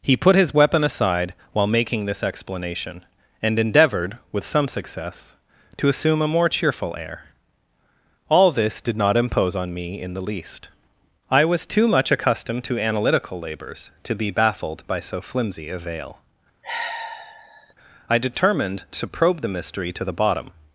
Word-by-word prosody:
He 130 -2 +4
put 190 +7 +6
his 190 -6 +4
weapon 150 +1 +5
aside 90 -10 0 0.2
while 100 -1 +2
making 115 -1 +1
this 100 0 -4
explanation, 90 -1 -6 0.4
and 110 0 +1
endeavored, 110 - +4
with 100 -1 -4
some 150 -2 +1
success, - - -8 0.4
to - - +1
assume 155 +3 +3
a 155 - +2
more 170 +2 +3
cheerful - - -1
air. - - -11 1.0
All 180 +4 +7
this 110 -6 0
did 120 -3 -3
not 100 +1 +2
impose 110 -6 +1
on 90 -2 -4
me 90 +2 -8
in 90 0 -8
the 95 - -6
least. 95 -4 -8 0.6
I 150 - +7
was 170 +1 +2
too 220 +2 +3
much 135 -12 +3
accustomed 125 -2 0
to 120 -1 -2
analytical 105 -4 0
labors 80 -3 -10
to 115 - -3
be 105 -1 -3
baffled 100 -6 0
by - - -2
so - - -5
flimsy 100 -11 -5
a 90 - -6
veil. 85 -2 -9 1.9
I 120 - +4
determined 125 - 0
to - - -3
probe 170 -1 +1
the - - -2
mystery 90 -1 -4
to - - -5
the - - -5
bottom. - - -1
110 Hz, 160 wpm, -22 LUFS, 90-145 Hz, 1.9 s, All